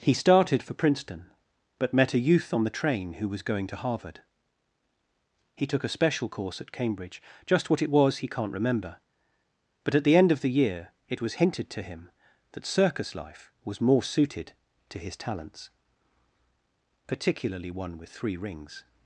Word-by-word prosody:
He 140 - +4
started 185 -2 +5
for - - -9
Princeton, 140 - -1 0.5
but - - -2
met 130 0 +4
a - - +5
youth 165 +7 +3
on 115 - +2
the 110 - -3
train 105 - -2
who 105 +5 -5
was 100 -1 -7
going 100 -4 -3
to - - -10
Harvard. 120 -3 -6 1.3
He 140 - -3
took 140 -1 -2
a - - -2
special 140 -7 +1
course 100 -4 -8
at - - -14
Cambridge 100 -7 -5 0.2
just 180 -3 +2
what 155 0 +3
it 155 - -2
was 140 -2 +5
he 130 - -6
can't 110 -5 -5
remember 105 -4 -2 0.9
but 145 - -2
at 145 0 +4
the 150 +2 +7
end 185 -1 +8
of 150 -4 +1
the 135 - +1
year 110 -11 +1 0.2
it 125 - -6
was 115 -2 -3
hinted 170 0 0
to 110 - -8
him 90 -2 -15 0.4
that - - -13
circus 190 -4 +1
life - - -14
was 100 0 -8
more 125 +2 +5
suited 145 +3 -1 0.4
to - - -11
his - - -10
talents, - - -9 1.4
particularly 90 -1 -3
one 90 -2 -9
with 85 - -17
three 105 -7 -6
rings. 85 -6 -12
120 Hz, 175 wpm, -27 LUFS, 95-145 Hz, 1.4 s, end